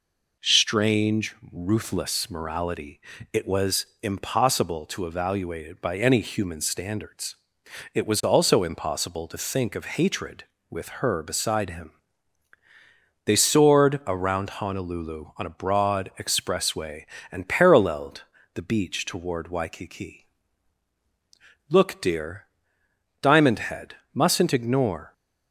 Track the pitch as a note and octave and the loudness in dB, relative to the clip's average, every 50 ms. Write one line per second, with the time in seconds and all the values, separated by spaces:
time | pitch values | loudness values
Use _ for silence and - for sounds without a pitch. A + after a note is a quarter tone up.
0 | _ _ _ _ _ _ _ _ - - - - - - A#2 G#2+ G#2 A2 G#2+ G#2+ | _ _ _ _ _ _ _ _ 0 2 4 4 4 4 2 2 2 4 2 2
1 | G#2+ G#2+ G#2+ A2 G#2 - - _ - - F#2 F2 F2 F#2 A2 A2 - - G2 F2+ | 2 2 0 0 -2 -4 -10 _ -20 -16 -12 -8 0 0 0 0 0 -2 -4 -4
2 | D#2 - - - - - F2 D#2+ E2 D#2+ D#2 E2+ F2 F2 F2 D#2 D2 C#2+ C#2+ _ | -4 -4 -6 -6 -6 -6 -8 -8 -8 -6 -4 -4 -4 -4 -4 -6 -10 -14 -16 _
3 | _ - - - - _ - A2+ - - F#2+ G2 G2 G2 F#2 - - _ _ _ | _ -20 -18 -18 -16 _ -4 -4 -2 0 0 0 0 0 -2 -4 -6 _ _ _
4 | - G#2 G2 F#2 - - - A2+ B2 C3 - - A2 E2+ E2+ D#2 D#2 - - - | -6 -6 -6 -6 -8 -2 2 2 2 4 2 0 0 -2 -2 -8 -8 -10 -8 -6
5 | F#2 E2 E2 F2 F2 F#2 G2+ G2+ F#2 F2 E2+ D#2+ D#2 D#2 F2 _ - F2 F2+ F#2+ | -6 -6 -4 -4 -2 -2 -2 -2 -4 -6 -8 -10 -10 -14 -14 _ -6 -6 -4 0
6 | A2+ B2+ C3+ A2+ F2+ - - - G2+ F2+ E2 D#2 - - - - F2+ G2 G#2+ G#2 | 2 4 4 4 2 -2 -4 -4 -4 -4 -4 -6 -6 -6 -6 -6 -6 -6 -8 -8
7 | - - _ _ - - - _ _ _ _ _ _ - - - - - _ A2+ | -8 -12 _ _ -12 -12 -12 _ _ _ _ _ _ -18 -18 -16 -16 -4 _ -4
8 | F2+ G2 G#2+ G2+ - G2 G#2+ D3+ F3 - D3+ A#2 F2+ E2 D#2 - - D#2+ D2 - | 0 0 0 0 2 4 4 4 6 6 4 4 4 0 -4 -6 -6 -6 -4 -4
9 | - F#2 E2+ E2 E2 - - - - - - C3+ B2+ G2 - F#2 - - - - | -6 -6 -6 -8 -10 -8 -10 -10 -8 -4 -2 -2 -2 -2 -6 -8 -10 -8 -2 0
10 | E3+ G3 - - - C#2 - - - _ _ _ _ _ - E2+ D#2 - - - | 0 0 0 -4 -8 -12 -14 -20 -20 _ _ _ _ _ -10 -10 -10 -10 -8 -4
11 | - B2+ F#2+ E2 D#2 - - - - A2+ G#2+ G#2+ G#2 F2+ E2+ E2+ E2+ D#2 _ _ | -2 -2 -2 -2 -6 -6 -6 -4 -2 -2 -2 -2 -2 -4 -8 -12 -14 -16 _ _
12 | _ _ _ _ _ _ _ _ _ _ _ _ _ _ _ - _ _ _ _ | _ _ _ _ _ _ _ _ _ _ _ _ _ _ _ -20 _ _ _ _
13 | _ _ _ _ _ - G#2+ - - - - D3+ D3+ D3 D3 C#3+ C#3+ C#3 C#3+ C#3 | _ _ _ _ _ 2 4 4 4 4 6 8 8 10 8 8 6 4 2 0
14 | - G#2 F#2+ F#2 F#2 F#2+ F#2+ F#2+ G2 G2 - - A2 G2 F#2+ G2 F#2 F2 F2 F2 | -4 -4 -4 -2 0 0 0 0 -2 -4 -6 -6 -6 -4 -4 -4 -6 -6 -6 -6
15 | E2 D#2 D#2+ D#2 D#2 - _ - G2+ E2 D#2+ _ F2 F#2 G2+ G2+ G2+ G2+ G2+ F#2+ | -6 -8 -10 -10 -12 -16 _ -10 -10 -10 -8 _ -2 0 2 2 2 2 0 -2
16 | F#2+ - _ - G#2 - - - - - F#2 F2 - - - F2+ D#2+ D#2 D2 D#2+ | -4 -8 _ -12 -6 -4 -4 -2 -2 -2 -4 -2 -2 -4 -4 -6 -8 -10 -12 -14
17 | - _ - - - - - F2+ F#2 - - - F3 F#3 E3 B2 G2 F2 D#2 C#2+ | -16 _ -20 -20 -18 -12 -12 -10 -6 -6 2 6 8 8 8 8 8 4 -2 -4
18 | C#2+ C#2 - - - _ _ _ _ _ _ G#2 E2+ - A2+ G#2+ F#2 D#2+ - - | -8 -12 -14 -18 -20 _ _ _ _ _ _ -12 -6 -4 -2 -2 -2 -4 -6 -8
19 | - - - F#2 E2+ F2 E2+ E2+ D#2 E2+ F2+ E2+ E2 E2 - - F#2+ D#2+ - - | -8 -8 -10 -8 -6 -6 -6 -6 -6 -6 -6 -6 -6 -6 -8 -16 -16 -16 -14 -14
20 | G2 E2+ - _ _ _ _ _ _ _ _ _ _ _ _ _ _ _ _ _ | -14 -16 -16 _ _ _ _ _ _ _ _ _ _ _ _ _ _ _ _ _
21 | _ _ _ _ _ _ _ _ _ - _ _ _ _ D3 F#3+ F#3 - - - | _ _ _ _ _ _ _ _ _ -20 _ _ _ _ 4 4 4 4 -2 -2
22 | - F#2+ E2+ D#2+ D#2 D#2+ F2 G2+ _ _ _ _ _ _ _ _ _ _ _ _ | -2 -2 0 0 -4 -8 -10 -14 _ _ _ _ _ _ _ _ _ _ _ _
23 | _ _ _ _ - C#3 D3 D#3+ D3+ C3+ G#2+ F#2+ - - - D2 C#2+ _ - _ | _ _ _ _ 4 6 6 8 8 6 4 2 -4 -8 -8 -10 -12 _ -20 _
24 | _ _ _ B2 D3 E3+ - - F3+ - - B2 A#2 A#2 C3 C#3 C3 G#2+ F2 D2+ | _ _ _ 0 0 2 4 2 2 2 2 -2 0 0 0 2 2 0 -2 -4
25 | - - _ _ _ _ _ _ _ _ | -10 -18 _ _ _ _ _ _ _ _